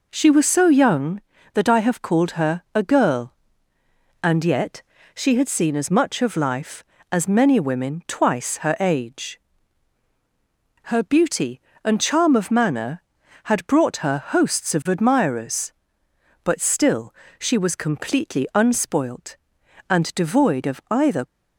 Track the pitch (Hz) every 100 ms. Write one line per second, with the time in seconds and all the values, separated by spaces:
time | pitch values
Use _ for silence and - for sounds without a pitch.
0 | _ - 311 294 277 - 359 277 262 147
1 | 143 202 _ _ _ - 202 233 220 -
2 | - 165 175 - 156 170 _ 220 190 277
3 | 202 127 120 _ _ _ _ _ _ _
4 | _ _ 175 165 170 131 202 - _ _
5 | _ - 277 247 277 - 160 147 143 190
6 | 277 - 247 170 139 127 - - _ _
7 | _ 180 196 202 277 254 135 127 131 160
8 | - - 285 123 - - 156 156 190 147
9 | 117 - - - _ _ _ _ _ _
10 | _ _ _ _ _ _ _ _ - 233
11 | - 294 349 - 131 127 _ _ 220 214
12 | - 302 339 247 185 226 226 120 113 165
13 | _ _ _ - - 214 - 294 320 -
14 | 143 139 - 339 294 - - 160 175 180
15 | 226 269 170 120 120 - - _ _ _
16 | _ _ _ _ - 170 - - 294 127
17 | 117 _ - _ - 233 180 - 156 147
18 | - 269 - 143 131 208 233 240 - 160
19 | 127 123 - - _ _ _ - _ 180
20 | 160 - 165 233 262 131 143 127 _ 233
21 | 302 175 123 _ _